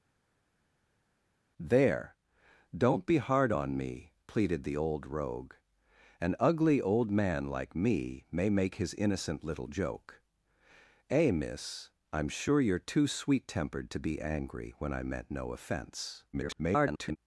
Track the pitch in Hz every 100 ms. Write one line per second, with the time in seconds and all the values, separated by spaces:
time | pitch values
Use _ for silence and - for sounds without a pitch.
0 | _ _ _ _ _ _ _ _ _ _
1 | _ _ _ _ _ - 80 123 131 65
2 | - _ _ _ _ _ _ 87 120 107
3 | - 165 120 135 131 78 69 67 65 62
4 | - _ - 120 98 82 67 71 80 76
5 | 67 76 69 60 65 - _ _ _ _
6 | - _ 87 - 135 165 160 139 95 110
7 | 113 101 98 76 69 67 67 - 110 90
8 | 64 65 _ 82 104 98 95 - 85 -
9 | 104 95 - 76 78 78 62 78 80 55
10 | - - _ _ _ _ _ - - _
11 | _ 143 156 82 62 64 - - - _
12 | _ 76 76 - - 147 120 90 - 156
13 | 143 - - 139 - 98 73 71 62 76
14 | 78 78 78 76 67 65 58 - 73 65
15 | 65 64 57 69 64 60 - 73 58 -
16 | - - _ 69 69 - 82 123 143 76
17 | - 78